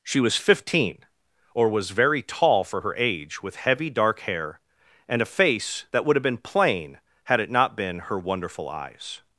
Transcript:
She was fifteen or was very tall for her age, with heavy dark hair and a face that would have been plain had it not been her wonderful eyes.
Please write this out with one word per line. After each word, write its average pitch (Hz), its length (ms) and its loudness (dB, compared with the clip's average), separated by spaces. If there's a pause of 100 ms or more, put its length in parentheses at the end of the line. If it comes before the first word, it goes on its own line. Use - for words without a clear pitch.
She - 160 0
was 117 160 2
fifteen - 640 2 (560)
or 117 140 4
was 101 220 0
very 127 300 4
tall 113 420 2
for 95 180 -6
her 101 160 -4
age, 85 440 -4
with 98 140 -10
heavy 131 340 0
dark 110 320 0
hair 80 400 -8 (480)
and 120 120 0
a 113 40 2
face - 680 0
that 120 120 0
would 147 120 4
have 131 60 0
been 127 140 -2
plain 95 640 0 (260)
had 120 160 2
it 98 100 -6
not 123 260 0
been 90 240 -4
her 98 180 -6
wonderful 87 500 -6
eyes. 71 520 -12 (180)